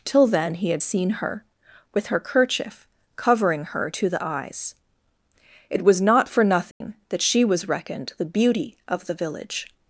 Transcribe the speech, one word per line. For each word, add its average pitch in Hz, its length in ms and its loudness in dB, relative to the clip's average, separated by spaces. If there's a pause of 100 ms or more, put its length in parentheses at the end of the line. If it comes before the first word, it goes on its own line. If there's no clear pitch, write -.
Till 277 220 6
then 170 280 0
he 175 140 -4
had 160 140 -2
seen 185 300 -2
her - 340 -6 (480)
with 208 140 -2
her - 140 0
kerchief - 680 0 (300)
covering 185 480 2
her 160 260 -6
to 180 220 -2
the 180 120 -4
eyes. - 540 -8 (960)
It 185 140 -2
was 190 180 6
not 226 260 4
for 226 160 2
nothing - 500 -2 (140)
that 175 140 -4
she 240 220 2
was 190 240 0
reckoned 147 500 -6
the 170 80 -4
beauty 214 500 0 (140)
of 180 160 -4
the 175 80 -6
village. - 600 -8 (160)